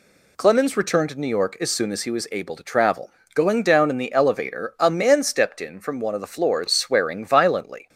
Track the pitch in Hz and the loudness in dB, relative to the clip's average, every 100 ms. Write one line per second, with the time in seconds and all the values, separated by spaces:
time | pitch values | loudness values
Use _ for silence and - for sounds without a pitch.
0 | _ _ _ - 196 226 269 220 190 170 | _ _ _ 2 4 4 2 -2 0 0
1 | 156 135 143 110 95 - 160 - 107 98 | 0 -4 -4 0 -2 -2 -6 -4 -4 -4
2 | 120 117 - 104 87 80 - 120 110 92 | -6 -6 -6 -8 -8 -12 -2 2 2 0
3 | 50 _ _ - 170 226 180 156 151 127 | -8 _ _ 0 0 0 4 4 4 0
4 | 127 135 143 110 67 - - - 165 170 | -2 2 2 0 -6 -8 -10 0 0 2
5 | 226 294 - - 107 - 80 90 123 135 | 2 2 2 0 0 -2 -12 -10 -10 -6
6 | 110 104 95 - 165 85 87 - - 120 | -4 -4 -8 -2 0 0 0 -2 2 0
7 | 82 92 110 135 175 110 - 64 - | 0 -6 2 4 4 0 -6 -18 -18